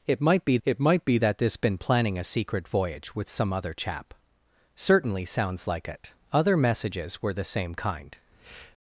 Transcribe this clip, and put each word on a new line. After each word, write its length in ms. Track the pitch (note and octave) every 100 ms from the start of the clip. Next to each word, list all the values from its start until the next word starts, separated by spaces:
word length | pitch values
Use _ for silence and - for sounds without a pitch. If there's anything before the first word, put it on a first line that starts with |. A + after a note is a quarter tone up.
| -
It 120 | B2+
might 260 | D3 F3+
be 120 | - B2
it 120 | - B2
might 280 | C#3+ F3
be 120 | - A#2+
that 220 | A2 G#2
this 180 | A#2 -
been 220 | A2+ F#2+
planning 400 | - B2 A2+ F#2
a 60 |
secret 440 | F2 B2 G#2 G2 -
voyage 460 | G#2 F2+ C#2+ -
with 140 | G#2+ G2+
some 240 | - G#2
other 200 | F#2+ F2+
chap. 400 | D#2+ - D2+ - - _ _ _ _ _
Certainly 500 | - - F#3+ C3+ F#2+
sounds 420 | F2 - G2 F2+ -
like 220 | E2+ -
it. 240 | - - _ _
Other 240 | D3 E3+ F3+
messages 680 | B2 A2+ G#2+ F#2 D#2 -
were 100 | G#2+
the 120 | F#2+
same 300 | F#2+ A2 F2
kind. 420 | E2+ G#2+ D#2+ C#2 - _ _ - - - _